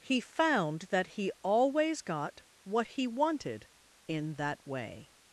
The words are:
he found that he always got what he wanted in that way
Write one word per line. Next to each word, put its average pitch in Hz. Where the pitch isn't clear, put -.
he 254
found 208
that 185
he 196
always 277
got 156
what 220
he -
wanted 240
in 156
that 147
way 127